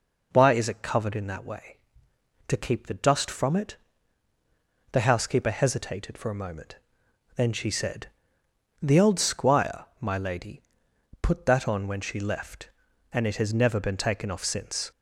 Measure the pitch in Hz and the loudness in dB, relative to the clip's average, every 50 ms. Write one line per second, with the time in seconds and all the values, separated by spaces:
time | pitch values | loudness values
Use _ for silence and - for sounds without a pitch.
0 | _ _ _ _ _ _ - 127 131 139 123 117 110 113 101 _ - - - 117 | _ _ _ _ _ _ 6 8 8 8 6 4 0 -2 -4 _ -8 -2 0 0
1 | 107 107 101 107 101 98 95 101 147 - 107 101 - - - _ _ _ _ - | 0 0 -4 -4 -6 -6 -8 -8 -8 -12 -12 -12 -14 -20 -20 _ _ _ _ -20
2 | _ _ _ _ _ _ _ _ _ - - - - - 123 110 - - 107 - | _ _ _ _ _ _ _ _ _ -4 -4 -4 0 -4 -4 -4 -2 -10 -10 0
3 | - 139 143 - - - - - - 131 160 196 214 - - _ _ _ _ _ | 2 2 2 2 0 -8 -4 -2 -2 0 0 -2 -2 -6 -14 _ _ _ _ _
4 | _ _ _ _ _ _ _ _ _ _ _ _ _ _ _ _ _ _ - 131 | _ _ _ _ _ _ _ _ _ _ _ _ _ _ _ _ _ _ -2 0
5 | 104 135 123 110 - - - 127 - 113 101 - 143 127 - 117 - - - 98 | 4 4 2 2 0 0 0 0 0 0 0 0 0 0 0 -4 -8 -8 -10 -10
6 | - - - - - 113 101 101 98 90 85 78 - _ - - _ _ _ _ | -10 -14 -16 -10 -8 -8 -6 -6 -8 -8 -10 -12 -16 _ -20 -20 _ _ _ _
7 | _ _ _ _ _ _ _ - 123 117 110 - - 107 - - - 95 - - | _ _ _ _ _ _ _ 0 0 0 0 -2 -4 -4 -4 -4 -4 -6 -6 -10
8 | - - _ _ _ _ _ _ _ _ _ _ _ _ _ _ - 139 139 170 | -14 -18 _ _ _ _ _ _ _ _ _ _ _ _ _ _ 2 6 6 8
9 | 202 214 196 - - - - - - 123 143 135 95 - - - - _ _ _ | 8 6 4 2 -2 -2 -2 2 4 4 4 4 2 0 -6 -10 -14 _ _ _
10 | 117 104 95 95 95 95 90 87 - 104 123 - _ _ _ _ _ _ _ _ | -4 -4 -4 -2 -4 -4 -6 -6 -8 -12 -16 -18 _ _ _ _ _ _ _ _
11 | _ _ - _ - - 170 - - - 123 131 - - 107 98 98 98 98 98 | _ _ -8 _ 0 0 0 0 2 2 2 2 2 -2 -2 -2 -2 -4 -6 -6
12 | - - - 107 101 101 98 - - - - - - - _ _ _ _ _ _ | -6 -6 -6 -6 -4 -4 -4 -6 -8 -14 -16 -18 -20 -20 _ _ _ _ _ _
13 | _ _ - 123 113 107 104 - 110 104 110 113 123 120 107 104 95 101 95 92 | _ _ -2 0 0 0 0 0 -2 0 2 4 4 4 2 0 -2 -2 -4 -2
14 | - 117 104 - - 101 90 - - - - 104 98 - - - - - _ _ | -2 -2 -2 -2 -4 -8 -6 -6 -6 -6 -6 -6 -8 -6 -8 -8 -8 -8 _ _